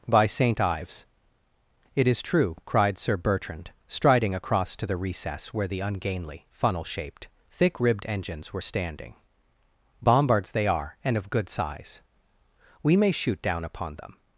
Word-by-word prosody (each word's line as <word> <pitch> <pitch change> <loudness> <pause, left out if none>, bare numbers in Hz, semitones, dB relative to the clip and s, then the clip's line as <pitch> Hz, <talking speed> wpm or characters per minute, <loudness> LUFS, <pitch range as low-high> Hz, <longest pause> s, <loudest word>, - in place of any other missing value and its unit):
"By 110 -2 +7
Saint 115 +1 +2
Ives! - - -1 0.9
it 135 -2 +4
is 125 -3 +3
true," 145 - +2
cried 100 -4 +3
Sir 100 - +1
Bertrand, 90 -3 -3
striding 125 -9 +4
across 95 +1 0
to - - -5
the 95 -2 -2
recess 90 0 -4
where 105 -3 -1
the 95 0 -5
ungainly, 95 -6 -5
funnel - - -1
shaped, - - -7 0.2
thick 180 0 +2
ribbed 120 -4 +2
engines 95 -7 -6
were - - -5
standing. 85 -5 -4 0.8
"Bombards 120 -10 +4
they 105 -2 +1
are, 80 +2 -2
and 130 -4 +1
of 100 -1 -5
good - - -1
size. - - -4 0.8
We 155 +5 +5
may 205 -1 +5
shoot 135 -7 -1
down 85 -2 -1
upon 80 -2 -8
them." - - -17
100 Hz, 155 wpm, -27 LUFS, 90-120 Hz, 0.9 s, By